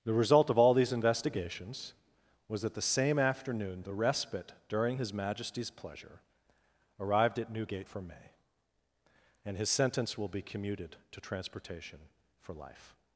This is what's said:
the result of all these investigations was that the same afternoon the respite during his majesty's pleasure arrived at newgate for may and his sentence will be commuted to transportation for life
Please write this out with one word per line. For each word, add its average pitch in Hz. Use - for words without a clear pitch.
the 113
result 127
of 117
all 120
these 127
investigations 110
was 107
that 107
the 107
same 143
afternoon 110
the 98
respite 110
during 117
his 120
majesty's 104
pleasure -
arrived 104
at 113
newgate 104
for 101
may 85
and 98
his 104
sentence 123
will 104
be 98
commuted 101
to -
transportation -
for -
life 69